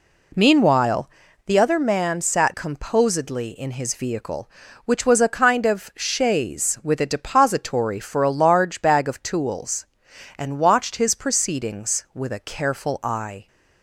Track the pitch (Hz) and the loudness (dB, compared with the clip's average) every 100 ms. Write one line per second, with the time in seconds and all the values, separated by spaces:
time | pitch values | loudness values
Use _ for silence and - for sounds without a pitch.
0 | _ _ _ - 233 302 185 131 120 110 | _ _ _ 4 6 6 6 4 2 0
1 | 135 _ _ _ - 196 240 339 254 196 | -4 _ _ _ 0 2 4 2 0 0
2 | 175 170 - 180 156 - 160 143 - 226 | -2 -2 -2 2 2 0 -8 -8 -2 2
3 | 233 170 135 127 117 - 135 127 120 - | 2 0 -6 -6 -8 -8 -10 -6 -8 -6
4 | 123 113 - 80 107 - - - - 240 | -4 -6 -6 -10 -10 -20 -20 -12 -2 0
5 | 254 240 233 - 247 247 220 202 - - | 4 4 2 2 2 2 0 -2 -8 -10
6 | - - 254 180 107 73 - - 151 151 | -8 -2 0 0 -2 -4 -6 -4 -4 -2
7 | 143 147 - 262 269 185 - 127 113 101 | -2 -4 0 4 4 2 -2 -2 -2 -4
8 | - 143 139 139 160 175 180 - 160 147 | -6 0 0 2 4 4 2 0 2 2
9 | 139 - - 175 135 92 - - - _ | 0 -6 -6 -4 -4 -6 -8 -10 -10 _
10 | _ - - - 139 143 165 233 - - | _ -20 -20 -10 -8 2 4 4 0 -4
11 | 226 - 277 - - 143 113 104 107 - | -2 -2 -2 -2 -2 -4 -6 -6 -6 -6
12 | _ 127 131 104 - - 143 135 147 135 | _ -10 -8 -8 -10 -4 -4 -2 -6 -4
13 | 117 113 107 101 _ _ _ _ | -4 -4 -6 -14 _ _ _ _